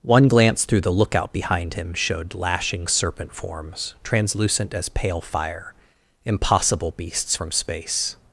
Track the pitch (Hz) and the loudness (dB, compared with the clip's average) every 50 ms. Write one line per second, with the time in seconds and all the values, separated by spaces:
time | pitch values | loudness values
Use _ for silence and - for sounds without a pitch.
0 | - 117 117 131 139 135 117 117 113 113 - - - - 113 101 - 92 90 98 | 4 6 8 8 8 8 8 8 6 6 4 2 0 2 2 2 2 2 4 4
1 | 107 - - 92 80 - - - - - 92 87 85 85 - - 82 85 85 - | 2 4 2 -2 -2 0 -6 -6 -2 0 -2 -2 -2 -6 -6 -8 -8 -6 -6 -4
2 | - - 85 82 82 87 - 90 90 90 90 90 - - - 87 87 - - - | -4 -2 -4 -4 -6 -10 -8 -4 -2 -2 -2 -2 -2 -4 -4 -4 -2 -2 0 0
3 | - 85 - - - 71 - - - 92 85 80 78 80 - - - - - _ | 0 -2 -2 -6 -12 -10 -8 -10 -10 -8 -8 -10 -10 -10 -10 -10 -10 -10 -10 _
4 | - - 120 110 104 101 - 101 107 101 - - 104 - - 92 85 - - - | -4 0 2 2 2 2 0 0 0 0 0 0 -2 -4 -4 -6 -6 -2 -2 -2
5 | - 98 87 85 - - - 80 78 80 85 - - - - _ _ _ _ _ | -2 0 -2 -4 -6 -4 -4 -4 -4 -4 -6 -10 -14 -16 -18 _ _ _ _ _
6 | _ _ _ _ _ 117 107 98 - - 107 95 - - - 90 85 82 - - | _ _ _ _ _ -2 -2 0 2 2 4 4 4 2 0 0 -2 -6 -6 -6
7 | 85 82 - - - - - - 85 78 - - - - 82 80 - - - - | -10 -6 -6 -6 -4 -4 -4 -6 -4 -4 -4 -4 -4 -4 -8 -8 -6 -6 -4 -4
8 | - - - _ _ _ | -4 -4 -6 _ _ _